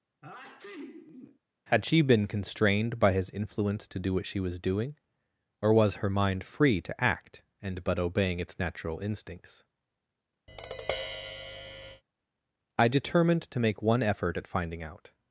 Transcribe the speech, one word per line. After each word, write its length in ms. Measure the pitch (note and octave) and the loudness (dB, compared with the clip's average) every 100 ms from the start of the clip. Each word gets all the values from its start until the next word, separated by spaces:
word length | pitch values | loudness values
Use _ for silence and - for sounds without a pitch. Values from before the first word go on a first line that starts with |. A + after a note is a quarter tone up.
| _ _ D3 A#3 C4+ - G3 F#3+ - - - - - _ _ _ - | _ _ -20 -18 -20 -18 -14 -12 -12 -16 -18 -18 -20 _ _ _ 0
Had 160 | A2+ | 0
she 180 | - E3 | 4 2
been 260 | C#3 A2+ G2+ | 6 4 4
constrained 720 | G#2 F#2+ - G#2+ G2+ A#2 A#2 | -4 -6 2 2 4 0 4
by 140 | G#2 | 4
his 180 | F#2 F#2 | 4 -2
influence 600 | G2 G#2 - G#2 G#2 - | -6 -6 -2 -2 -2 -6
to 100 | F#2+ | -6
do 140 | F#2+ | -2
what 120 | F#2+ | -2
she 140 | - G2+ | -2 -4
was 180 | F#2 F2 | -4 -2
doing, 400 | F#2 F#2+ B2+ D3 _ _ _ _ _ _ | -2 -2 -4 -10 _ _ _ _ _ _
or 120 | G#2+ | 4
was 220 | A2 G#2 | 6 6
her 140 | - G2+ | 2 -2
mind 360 | G2 G2 F#2+ | 2 2 0
free 340 | - - D3 F#2+ | -6 2 4 4
to 240 | - - | -2 0
act 400 | B2 - - - _ _ | 0 0 -8 -20 _ _
and 220 | G2+ F2+ | -8 -4
but 160 | F2+ F2+ | 0 0
obeying 400 | F2 F#2+ F#2+ F2 | 0 2 0 0
its 180 | E2+ - | -6 -4
natural 420 | F2 - E2 D#2+ | -6 -4 -8 -6
instincts? 680 | G2+ G#2 - F2 - - _ _ _ _ _ _ _ _ - - - - - - - - - - - - - - - - _ _ _ _ _ _ _ - | -6 -6 -10 -16 -18 -20 _ _ _ _ _ _ _ _ -20 -18 -14 -8 -6 -6 -8 -10 -12 -14 -14 -14 -16 -18 -18 -20 _ _ _ _ _ _ _ 2
I 80 | A#2 | 2
determined 560 | C3+ - F3 E3+ E3+ | 2 2 2 4 2
to 160 | - B2 | -2 0
make 240 | A2+ G2+ | 0 2
one 180 | G#2+ A#2 | 2 2
effort 360 | A2 G2+ F2 E2 | 2 0 -2 -2
at 100 | - | -4
finding 340 | F#2+ E2+ E2 | -4 -4 -6
out. 300 | D#2+ F2 - _ _ | -10 -14 -20 _ _